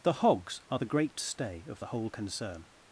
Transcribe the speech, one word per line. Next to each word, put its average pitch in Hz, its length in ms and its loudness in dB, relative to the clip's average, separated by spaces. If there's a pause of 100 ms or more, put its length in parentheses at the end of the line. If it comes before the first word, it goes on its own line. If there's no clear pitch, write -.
The 170 100 4
hogs 131 560 4
are 131 100 0
the 123 80 0
great 147 340 0
stay 95 480 -6
of 113 140 -10
the - 80 -8
whole 110 240 -2
concern. 95 560 -6 (240)